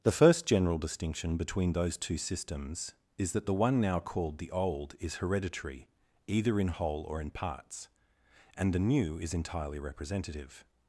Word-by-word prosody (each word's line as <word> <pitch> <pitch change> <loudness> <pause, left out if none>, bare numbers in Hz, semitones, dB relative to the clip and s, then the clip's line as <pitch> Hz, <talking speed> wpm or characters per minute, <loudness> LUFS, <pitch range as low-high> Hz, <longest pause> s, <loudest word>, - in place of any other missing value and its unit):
The - - +6
first 165 +2 +9
general 90 -7 +5
distinction 80 +1 -3
between 90 0 0
those 85 0 0
two - - -3
systems, 70 +4 -5 0.2
is, 95 -4 0
that 105 -1 -1
the 100 - +1
one 115 +5 +4
now 90 -4 +2
called 80 -3 -4
the 85 0 -9
old 90 -6 -2
is - - -5
hereditary, 90 -8 -3 0.4
either 110 +1 +2
in 95 -2 +3
whole 80 -3 -2
or 80 +1 -5
in 75 -1 -7
parts; - - -7 0.7
and 95 0 +2
the 90 - +2
new 105 - +3
is 80 +1 -5
entirely 80 -3 -4
representative. 75 0 -7
85 Hz, 165 wpm, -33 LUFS, 80-100 Hz, 0.7 s, first